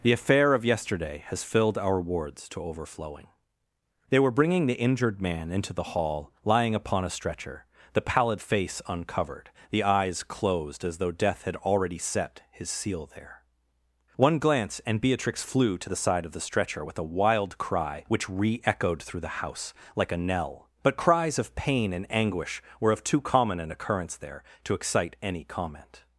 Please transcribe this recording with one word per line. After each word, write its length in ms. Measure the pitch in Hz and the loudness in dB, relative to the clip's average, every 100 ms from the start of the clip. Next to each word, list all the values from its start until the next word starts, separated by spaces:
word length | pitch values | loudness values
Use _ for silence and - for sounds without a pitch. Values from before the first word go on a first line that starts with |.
The 100 | 120 | 4
affair 420 | 117 - 139 143 | 2 4 6 6
of 100 | 131 | 4
yesterday 580 | 117 110 - 92 78 73 - | 2 0 0 -4 -4 -8 -8
has 160 | 92 | -8
filled 340 | - 113 110 98 | 0 2 2 2
our 240 | 95 95 | 0 0
wards 480 | 87 87 73 69 - | 0 -2 -4 -10 -12
to 140 | - | -8
overflowing." 640 | 82 80 76 - 78 73 - _ _ _ _ _ _ _ _ | -8 -8 -12 -10 -10 -12 -18 _ _ _ _ _ _ _ _
They 80 | 131 | 4
were 200 | 135 120 | 6 4
bringing 280 | 160 180 | 4 4
the 160 | 139 123 | 2 2
injured 400 | 120 127 120 98 | 2 2 0 0
man 300 | 95 82 82 | -2 -2 -2
into 220 | 95 - | -2 -2
the 200 | 87 82 | -6 -4
hall, 400 | 90 80 76 73 _ | -2 -2 -4 -8 _
lying 300 | 104 113 117 | 2 2 2
upon 320 | 107 - 98 | -2 -2 -2
a 40 | 90 | -2
stretcher, 580 | - 90 78 69 67 _ _ - | -4 -6 -6 -12 -14 _ _ -2
the 80 | - | -2
pallid 400 | - - 120 101 | 2 2 2 0
face 400 | - 107 87 - - | 0 0 0 -6 -6
uncovered, 640 | 87 85 - 80 69 - _ - | -6 -4 -4 -4 -6 -18 _ -4
the 140 | 107 | 0
eyes 400 | 101 98 95 85 | 4 4 2 -4
closed, 600 | - - 101 90 73 - | -10 -2 0 0 -2 -6
as 140 | 90 82 | -6 -2
though 140 | 90 | -4
Death 320 | 85 104 92 | 2 0 0
had 120 | - 90 | -6 -4
already 420 | 98 98 90 87 | 0 0 0 -4
set 420 | - 107 82 - _ | -4 -2 -4 -8 _
his 180 | - 85 | -12 -8
seal 380 | - 107 87 71 | -6 -4 -6 -8
there. 280 | - 69 - _ _ _ _ _ _ _ - | -16 -18 -20 _ _ _ _ _ _ _ 4
One 240 | 135 165 | 4 6
glance, 400 | 156 143 98 - - | 4 2 0 -4 -2
and 160 | 107 | 0
Beatrix 420 | 131 127 - - | 2 2 0 -4
flew 340 | - 131 120 90 | -2 2 2 2
to 120 | - | -4
the 140 | 92 | -2
side 260 | - 90 82 | 2 0 -2
of 60 | |
the 80 | 78 | -10
stretcher 440 | - 110 98 - | -4 -2 -2 -4
with 160 | 78 87 | -8 -8
a 120 | 80 | -6
wild 460 | 87 107 110 98 - | 2 4 4 0 -6
cry 460 | - 90 76 73 - | -4 -2 -2 -8 -2
which 200 | 110 - | -2 0
re 320 | 95 107 117 | 0 0 2
echoed 360 | - 110 90 80 | -2 0 0 -2
through 200 | - 90 | -6 -8
the 180 | 80 - | -8 -6
house 340 | 78 - - - - | -8 -8 -12 -14 -8
like 160 | - 95 | -2 -2
a 60 | 87 | 0
knell. 520 | 87 90 73 64 _ _ | 0 0 -2 -8 _ _
But 140 | 139 131 | -2 2
cries 420 | - 170 165 139 | 4 4 2 -2
of 160 | 110 | -4
pain 380 | - - 131 104 | -4 0 0 0
and 120 | 90 101 | -4 -2
anguish 520 | 110 110 90 80 - - - | 0 0 0 -6 -10 -14 0
were 100 | 110 | 2
of 140 | 107 | 2
too 160 | - 151 | 2 0
common 400 | - 131 113 87 | 4 4 4 -2
an 100 | 80 | -6
occurrence 460 | 80 - 101 85 - | -8 -2 -2 -2 -10
there 260 | 73 71 - - | -12 -14 -18 -16
to 100 | - | -4
excite 400 | 101 - 110 87 - | -4 0 0 -2 -6
any 220 | 101 90 | -6 -6
comment. 600 | - - 85 73 - - _ | -6 -6 -6 -8 -20 -20 _